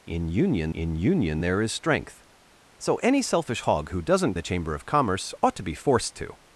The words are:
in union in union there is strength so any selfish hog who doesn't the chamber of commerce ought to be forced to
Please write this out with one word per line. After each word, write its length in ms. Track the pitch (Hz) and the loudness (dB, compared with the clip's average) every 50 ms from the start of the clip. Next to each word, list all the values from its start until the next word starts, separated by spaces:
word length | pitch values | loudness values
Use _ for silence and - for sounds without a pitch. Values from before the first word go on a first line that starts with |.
| _ | _
in 220 | - 87 85 85 | -6 -4 -4 -2
union 460 | 82 85 107 175 202 135 85 78 80 | 0 0 2 2 2 2 0 0 -2
in 220 | - - 82 82 80 | -2 -2 -2 -2 -2
union 480 | 80 87 131 196 170 107 78 76 78 | 0 2 2 2 2 2 0 0 0
there 200 | 87 87 92 101 | 0 0 0 0
is 120 | 113 110 - | 0 -2 -4
strength 520 | - - 160 143 92 73 - - - - - - _ _ _ _ _ _ _ - - | -4 0 0 0 0 -2 -8 -18 -20 -20 -20 -20 _ _ _ _ _ _ _ -18 -6
so 180 | - - 143 | 0 0 0
any 240 | - - 226 277 277 | 2 4 2 2 2
selfish 400 | 233 - - 170 - - 120 - | 2 2 0 0 0 -2 -4 -2
hog 280 | - - 101 76 76 - | 2 0 0 0 0 -4
who 120 | 92 90 | -4 -4
doesn't 360 | 80 - 180 190 185 135 90 | 2 2 2 4 4 0 0
the 80 | 85 | -2
chamber 320 | - - 92 90 80 80 78 | -2 -2 -2 -2 -2 -2 -4
of 100 | 71 - | -6 -4
commerce 500 | - - 147 135 101 92 98 - - - - | 0 2 2 2 2 0 -2 -4 -10 -4 0
ought 120 | - 262 - | 0 0 0
to 60 | - | -2
be 120 | 104 85 80 | -8 -8 -8
forced 400 | - - 147 127 110 - - - | -2 2 2 4 4 2 -2 -8
to 200 | - - - - - _ _ _ | -10 -12 -12 -12 -18 _ _ _